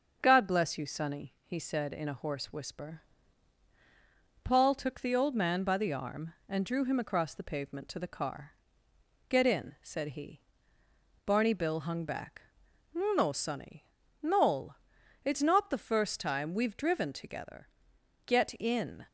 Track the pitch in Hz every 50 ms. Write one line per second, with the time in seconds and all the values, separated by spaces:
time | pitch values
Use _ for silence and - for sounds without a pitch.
0 | _ _ _ _ - 254 262 262 208 180 180 175 165 - - - 147 - - -
1 | 156 143 143 143 147 131 _ _ _ _ 180 165 - - - 151 147 143 - -
2 | 151 147 139 123 - 151 143 135 - - - 151 135 - - - 147 151 165 156
3 | _ _ _ _ _ _ _ _ _ _ _ _ _ _ _ _ _ _ _ _
4 | _ _ _ _ _ _ _ - _ - 247 254 262 269 269 - - 262 262 -
5 | - 247 247 247 269 294 262 226 185 170 175 185 190 190 185 196 214 185 143 131
6 | - 123 - 143 156 165 - _ _ - 196 196 190 - 247 269 269 247 269 254
7 | 226 - - 175 165 151 - - - - - 143 143 - - 139 135 - - 170
8 | 175 - - - 147 131 - - 143 147 _ _ _ _ _ _ _ _ _ _
9 | _ _ _ _ _ _ - 254 254 254 208 139 - - - _ _ - - 165
10 | 147 151 123 151 147 - - - _ _ _ _ _ _ _ _ _ _ _ _
11 | _ _ _ _ _ - 202 214 220 226 220 175 170 156 156 160 135 165 170 170
12 | 165 151 131 120 - - _ - - _ _ _ - _ _ _ _ _ - 330
13 | 381 415 415 339 202 151 139 - - 165 143 139 - - - 151 _ _ _ _
14 | _ _ _ _ - 311 370 403 330 202 147 135 127 - 143 _ _ _ _ _
15 | _ - _ _ _ 277 294 - 277 311 349 403 403 - 294 208 - - 226 214
16 | 208 - - - - 160 139 139 147 156 180 214 233 220 202 - 277 320 359 -
17 | 180 143 131 - - - - - - - - - - _ _ _ _ _ _ _
18 | _ _ _ _ _ - 240 247 214 - - - 196 226 240 240 185 117 85 82
19 | - -